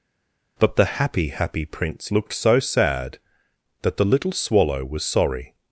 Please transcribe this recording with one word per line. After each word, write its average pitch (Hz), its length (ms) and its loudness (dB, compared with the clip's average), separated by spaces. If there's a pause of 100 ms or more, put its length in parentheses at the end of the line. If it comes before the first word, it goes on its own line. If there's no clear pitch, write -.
(600)
But - 160 2
the 101 100 4
Happy 95 420 -2
Happy 80 380 -4
Prince - 440 -8
looked 107 240 -2
so 113 240 4
sad 67 640 0 (640)
that - 140 -2
the 101 80 4
little 135 260 2
Swallow 73 520 2
was 71 200 -8
sorry. 67 500 -2 (180)